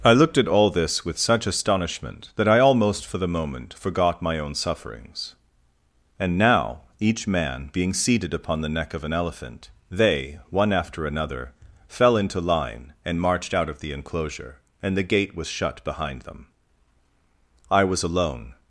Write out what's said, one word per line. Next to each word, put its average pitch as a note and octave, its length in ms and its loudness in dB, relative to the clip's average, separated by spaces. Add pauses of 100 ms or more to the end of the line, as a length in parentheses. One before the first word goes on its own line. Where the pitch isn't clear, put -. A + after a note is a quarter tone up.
I A#2 100 8
looked D3 260 6
at A2 80 2
all G2 240 6
this E2 340 -2
with E2 140 -4
such A2+ 260 2
astonishment - 880 -4
that G#2 120 2
I A2 100 6
almost A#2+ 480 4
for - 140 -8
the F#2 80 -2
moment D2+ 480 -6
forgot F2 440 0
my E2 200 -2
own D2 160 -6
sufferings. - 800 -8 (840)
And F2+ 200 0
now, G2 420 2 (180)
each A2 280 0
man C#2 440 -2
being F#2 220 0
seated F#2+ 400 0
upon D#2+ 280 -4
the D#2 80 -4
neck D#2+ 260 -4
of D2+ 80 -8
an D#2 100 -4
elephant, D#2 560 -6 (220)
they, D#2 480 0 (100)
one G2+ 240 2
after E2 320 -2
another, D2 460 -6 (360)
fell B2 300 4
into G2 220 0
line C#2 540 -2 (120)
and E2+ 160 -2
marched F2+ 320 0
out E2+ 160 0
of D2+ 100 -12
the D2+ 120 -8
enclosure, C#2+ 640 -8 (260)
and G2 160 -2
the G2 60 0
gate G2 320 0
was E2 120 -6
shut - 360 -4
behind C#2+ 400 -6
them. - 240 -18 (1200)
I G2 140 4
was F#2 180 0
alone D#2+ 520 -2 (160)